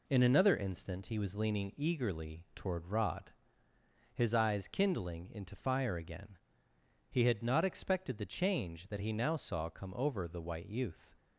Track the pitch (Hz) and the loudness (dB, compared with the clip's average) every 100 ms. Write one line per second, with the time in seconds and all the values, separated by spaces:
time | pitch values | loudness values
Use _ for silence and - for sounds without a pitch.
0 | _ 131 123 135 202 139 98 92 - 92 | _ 6 8 8 6 4 0 -4 -4 -6
1 | - 110 98 98 110 104 98 - 151 160 | -4 -2 -2 0 0 0 -2 -2 -2 0
2 | 117 80 80 80 - - 98 85 85 107 | 0 -2 -6 -10 -14 -8 -4 -4 -2 0
3 | 101 92 - _ _ _ _ _ _ _ | 0 -2 -10 _ _ _ _ _ _ _
4 | _ - 117 113 110 104 - - 196 147 | _ -2 2 4 2 0 -2 0 2 2
5 | 90 82 87 104 98 - 135 131 127 87 | -2 -6 -8 -8 -10 -6 -2 0 0 -2
6 | 82 85 95 101 _ _ _ _ _ _ | -4 -10 -10 -18 _ _ _ _ _ _
7 | _ 131 120 107 117 135 180 - - 185 | _ 2 2 2 2 2 2 -2 -2 -2
8 | - 107 101 - 185 175 90 82 - 101 | -2 -4 -4 0 0 0 -2 -6 -8 -4
9 | 107 107 131 165 - 87 82 - 95 101 | -2 0 0 -2 -2 -2 -2 -4 -8 -2
10 | 143 117 85 85 82 82 90 113 117 - | -2 0 -4 -4 -4 -6 -4 -2 -4 -6
11 | - _ _ | -20 _ _